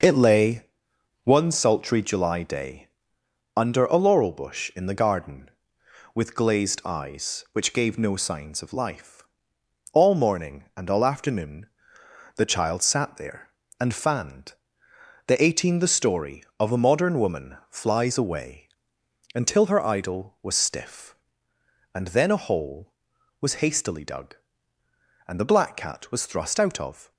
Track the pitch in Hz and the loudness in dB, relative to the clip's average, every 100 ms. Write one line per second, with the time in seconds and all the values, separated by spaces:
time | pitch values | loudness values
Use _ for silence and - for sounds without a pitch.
0 | 185 147 120 107 110 113 _ _ _ _ | 6 6 6 6 4 0 _ _ _ _
1 | _ _ - 143 165 160 127 107 - 117 | _ _ 4 4 4 2 2 2 2 -2
2 | 101 98 87 87 85 71 67 76 _ _ | 0 -2 0 -2 -6 -8 -8 -12 _ _
3 | _ _ _ _ _ - 117 123 123 170 | _ _ _ _ _ -2 0 2 4 4
4 | 196 190 101 - 69 - - 90 92 98 | 4 4 2 -4 -12 -10 -10 -8 -6 0
5 | 110 92 78 67 67 _ _ _ _ - | 0 0 -4 -18 -20 _ _ _ _ -20
6 | - 117 113 - 113 104 98 - - 80 | -8 -4 -4 0 2 2 0 -4 -6 -8
7 | 69 71 - - - 107 - - 117 117 | -8 -10 -10 -10 -8 -4 -2 -2 -2 0
8 | 110 95 - 80 76 78 - 127 113 80 | -2 -2 -4 -6 -10 -12 -8 -6 -6 -8
9 | - - _ _ _ _ _ _ - 151 | -20 -20 _ _ _ _ _ _ 0 4
10 | 190 185 113 92 78 71 _ - 90 101 | 6 4 2 0 -6 -14 _ -12 -2 2
11 | 127 143 151 110 76 76 104 _ _ - | 2 0 -4 -4 -6 -12 -18 _ _ -20
12 | - - - - 107 - 80 90 - 143 | -20 -20 -18 -4 -2 0 -2 0 0 0
13 | 143 - 69 - - _ _ - 123 - | -4 -10 -14 -14 -20 _ _ -6 -4 0
14 | 156 143 73 67 - _ _ _ _ - | -2 -2 -6 -16 -20 _ _ _ _ -20
15 | - _ - 127 160 165 180 175 180 - | -20 _ 0 4 4 4 0 2 0 2
16 | 113 87 71 69 _ _ 107 120 123 151 | 2 0 -6 -12 _ _ 0 4 4 4
17 | 180 156 101 78 65 - _ - 113 110 | 2 0 0 -2 -12 -20 _ -6 0 2
18 | 123 123 104 78 64 69 _ _ _ _ | 0 0 -2 -4 -8 -18 _ _ _ _
19 | _ _ _ 165 123 208 202 202 98 101 | _ _ _ -4 0 2 2 2 0 -2
20 | 92 92 101 _ 95 - - - - - | -4 -8 -10 _ -6 -2 -2 -4 -12 -20
21 | - _ _ _ _ _ _ _ _ 92 | -20 _ _ _ _ _ _ _ _ -8
22 | 90 101 170 208 - 90 73 71 90 _ | -2 0 2 0 0 -2 -2 -12 -18 _
23 | _ _ _ _ 143 - 156 - - 80 | _ _ _ _ -6 -2 -2 -2 -4 -8
24 | 73 67 71 - _ _ _ _ _ _ | -10 -12 -12 -20 _ _ _ _ _ _
25 | _ _ - 90 104 - - - 80 - | _ _ -12 -6 2 2 2 -6 -12 -12
26 | - 120 - 85 78 - 101 - 69 - | -8 -8 -6 -6 -4 0 -2 -2 -10 -12
27 | - | -20